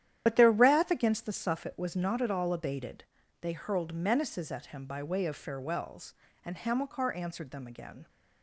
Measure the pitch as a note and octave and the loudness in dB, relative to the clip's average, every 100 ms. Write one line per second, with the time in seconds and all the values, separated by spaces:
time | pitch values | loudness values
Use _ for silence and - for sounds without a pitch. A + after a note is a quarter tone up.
0 | _ _ A3+ A3 A#3 G#3+ B3+ D4+ F4 C#4+ | _ _ 2 8 8 10 8 8 4 2
1 | A3+ G#3+ - - - D#3+ - - F3 F3+ | 2 2 -2 -4 -2 -2 -4 -4 -2 0
2 | F#3 A#3 A#3+ F#3+ F3+ E3+ D3 C#3 B2 - | 0 0 0 0 0 0 -2 -4 -6 -12
3 | - _ _ _ E3+ E3 - F#3+ D#3+ E3 | -20 _ _ _ -6 -6 -2 -2 -2 -2
4 | F3+ B3+ D4+ - D#3 B2+ - C3+ C3+ C#3+ | 0 0 0 -6 -6 -8 -8 -12 -8 -8
5 | D3 F#3 F3 C#3+ - C3+ C3 E3 F2+ F3 | -4 -2 -2 -4 -8 -8 -4 -4 -6 -12
6 | - _ _ _ E3+ F3+ A#3 B3 C4+ - | -18 _ _ _ -10 -6 -2 -2 -2 -2
7 | B3+ - F3 - C#3 C#3 B2 A#2+ A#2+ - | -2 -2 -6 -6 -10 -8 -10 -12 -14 -14
8 | D#3+ _ _ _ | -20 _ _ _